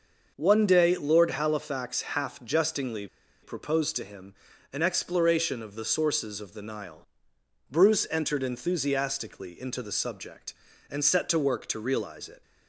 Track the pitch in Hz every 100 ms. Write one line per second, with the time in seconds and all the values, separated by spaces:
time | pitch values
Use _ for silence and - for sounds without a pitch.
0 | _ _ _ - 160 214 208 180 175 180
1 | 147 165 170 - 156 151 - 135 123 -
2 | - 151 135 - 117 151 156 - 131 110
3 | 101 _ _ _ - 110 - 160 147 -
4 | 104 101 95 - - - _ 143 170 -
5 | - 180 170 170 - 123 110 104 110 -
6 | 156 139 107 101 101 104 104 107 95 80
7 | - _ _ _ _ _ _ 147 202 214
8 | - 160 151 143 131 120 175 175 139 135
9 | 139 - 110 - 92 87 127 123 107 -
10 | 123 101 92 82 - - - - _ 143
11 | 139 180 - 165 139 120 - 113 113 127
12 | 92 78 80 76 _ _